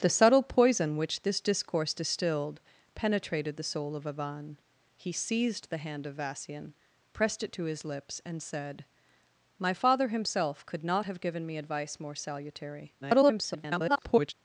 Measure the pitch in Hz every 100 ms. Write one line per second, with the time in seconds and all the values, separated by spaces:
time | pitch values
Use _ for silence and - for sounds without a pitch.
0 | 180 - 226 269 254 - 247 247 156 151
1 | 160 - 196 196 - 202 - 165 156 -
2 | 160 - 170 151 147 147 _ _ _ -
3 | 214 208 - 160 151 151 151 156 147 151
4 | 147 147 143 147 151 147 _ _ _ _
5 | 180 170 - 226 240 202 - 160 156 147
6 | 143 143 143 143 - 147 151 - _ _
7 | _ - 220 - - - 160 156 156 143
8 | - - - 165 - 151 143 143 - _
9 | _ _ _ _ _ _ 180 185 254 262
10 | 262 226 202 196 156 143 - 165 170 190
11 | 202 180 175 165 160 156 151 147 151 -
12 | 147 147 - 143 147 - 147 147 147 _
13 | 139 254 285 220 - 156 151 175 254 285
14 | - - 147 -